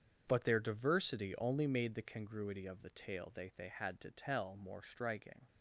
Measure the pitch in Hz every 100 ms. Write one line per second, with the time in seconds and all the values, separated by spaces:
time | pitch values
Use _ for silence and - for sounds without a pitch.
0 | - _ - 127 - 113 110 107 135 180
1 | - 110 95 - 120 139 147 127 117 110
2 | - 117 104 110 101 98 95 92 87 -
3 | - 95 - 90 92 - 92 - 101 92
4 | - - - 135 95 101 95 98 - -
5 | 120 107 - - - -